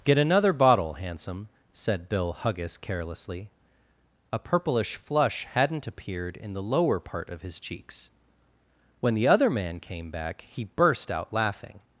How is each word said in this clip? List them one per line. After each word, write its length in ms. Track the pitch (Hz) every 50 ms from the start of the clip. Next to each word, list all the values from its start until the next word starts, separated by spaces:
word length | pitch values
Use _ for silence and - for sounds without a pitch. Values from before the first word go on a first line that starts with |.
| _
"Get 140 | 143 143
another 340 | 143 147 156 175 202 202 202
bottle, 420 | 170 131 135 127 127 101 85 78 76
Handsome," 560 | 78 90 90 85 80 - 98 90 95 107 - _ _ _ _
said 380 | _ - - - 104 87 87 -
Bill 240 | 107 95 90 85 85
Huggis 440 | - - 117 95 - 85 85 -
carelessly. 720 | - - - 98 87 85 82 82 - - - 90 90 104 104 _ _ _ _ _ _ _ _ _ _ _ _ _ _ _ _ -
A 60 | 110
purplish 560 | _ - - 175 - 160 127 117 101 - -
flush 500 | - _ - 147 151 143 110 - - -
hadn't 400 | - - 127 135 143 160 151 -
appeared 520 | - - - - - 92 87 90 90 90
in 160 | - - 104 95
the 100 | 98 98
lower 360 | 107 131 160 175 147 107 87
part 300 | - - - 87 - -
of 140 | 87 80 85
his 160 | 87 82 -
cheeks. 500 | - - 82 - - - - - - - _ _ _ _ _ _ _ _ _ _ _ _ _ _ _ _ _ _
When 140 | - 123 113
the 140 | 107 113
other 220 | 135 180 226 277 233
man 300 | 143 107 92 85 85 87
came 300 | - - 92 85 82 80
back, 320 | 78 80 80 82 85 -
he 220 | - - - - 113
burst 480 | 95 _ - 170 170 131 - - -
out 200 | 95 80 87 -
laughing. 500 | 107 110 110 107 101 - - - - 104 _ _ _ _